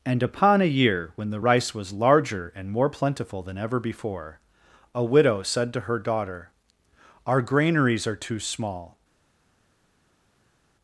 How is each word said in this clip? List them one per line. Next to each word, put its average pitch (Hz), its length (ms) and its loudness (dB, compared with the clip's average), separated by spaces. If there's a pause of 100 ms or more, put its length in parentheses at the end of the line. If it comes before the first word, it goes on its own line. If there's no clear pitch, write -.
And 123 180 0
upon 196 380 4
a 190 40 4
year 110 500 2
when 107 140 -6
the 104 120 -6
rice 120 340 2
was 101 200 -10
larger 110 600 2
and 98 140 -10
more 120 200 0
plentiful 135 540 -4
than 95 140 -10
ever 113 220 -4
before, 98 600 -8 (560)
a 123 80 -2
widow 120 400 4
said 120 300 -4
to 123 80 -4
her 117 180 -4
daughter, 101 520 -6 (760)
"Our 131 140 2
granaries 135 680 2
are 107 80 -2
too 110 240 -8
small. 92 600 -8 (1800)